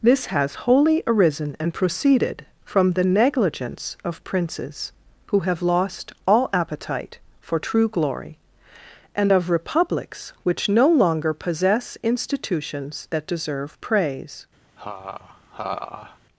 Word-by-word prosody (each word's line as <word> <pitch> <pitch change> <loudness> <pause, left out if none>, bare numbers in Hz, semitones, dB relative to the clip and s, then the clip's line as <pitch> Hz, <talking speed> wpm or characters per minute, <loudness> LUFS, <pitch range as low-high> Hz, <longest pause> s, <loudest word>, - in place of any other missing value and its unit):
This 250 +3 +5
has 140 -1 -2
wholly 295 +7 +5
arisen 160 -10 +2
and 165 +1 -2
proceeded 250 +9 +2 0.2
from 185 -2 +2
the 180 0 +1
negligence 195 - +1
of 170 -1 -6
princes, 175 -3 -4 0.3
who 200 -3 +2
have 180 -1 -2
lost 175 +1 0
all 225 +7 +5
appetite 170 -5 -3 0.2
for 165 - -3
true 225 +7 +1
glory, 155 -4 -3 0.8
and 200 -1 +3
of 180 -2 +4
republics 235 - -1
which 175 +3 0
no 230 +7 +6
longer 165 - +3
possess 185 +8 -1
institutions 170 - -3
that 155 -2 -3
deserve 150 -5 -5
praise. 175 - -2
180 Hz, 110 wpm, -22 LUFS, 160-225 Hz, 0.8 s, no